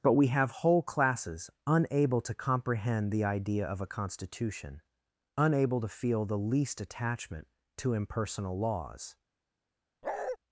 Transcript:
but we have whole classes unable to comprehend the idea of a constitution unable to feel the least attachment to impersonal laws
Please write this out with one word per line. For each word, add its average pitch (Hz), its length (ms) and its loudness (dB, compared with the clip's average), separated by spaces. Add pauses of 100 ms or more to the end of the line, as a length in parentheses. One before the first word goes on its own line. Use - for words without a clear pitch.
but 131 100 6
we 135 160 6
have 135 220 2
whole 170 320 4
classes 123 680 -2 (160)
unable 143 560 4
to 113 120 -8
comprehend 117 760 0
the 107 140 2
idea 101 400 0
of 92 160 -4
a 92 60 -6
constitution 95 920 -6 (540)
unable 139 440 2
to 110 80 -4
feel 113 380 0
the 104 120 -2
least 120 440 0
attachment 117 680 -8 (300)
to 123 160 0
impersonal 101 640 -2
laws 85 560 -4 (1400)